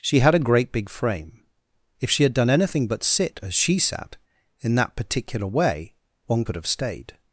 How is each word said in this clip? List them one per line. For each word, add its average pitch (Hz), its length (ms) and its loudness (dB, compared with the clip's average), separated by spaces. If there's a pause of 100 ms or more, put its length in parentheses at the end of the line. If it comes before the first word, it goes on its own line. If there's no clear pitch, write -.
She - 180 2
had 143 140 6
a 175 60 2
great 120 320 2
big 107 180 -6
frame. 87 540 -6 (560)
If - 100 -4
she - 140 2
had 131 100 4
done 120 160 4
anything 147 380 2
but 107 160 -4
sit - 400 -2
as 90 100 -8
she - 240 2
sat, - 400 -4 (420)
in 117 160 0
that 123 200 0
particular 113 500 -4
way, 98 480 -2 (320)
one 117 180 0
could 110 140 -4
have 82 120 -8
stayed. - 520 -8 (140)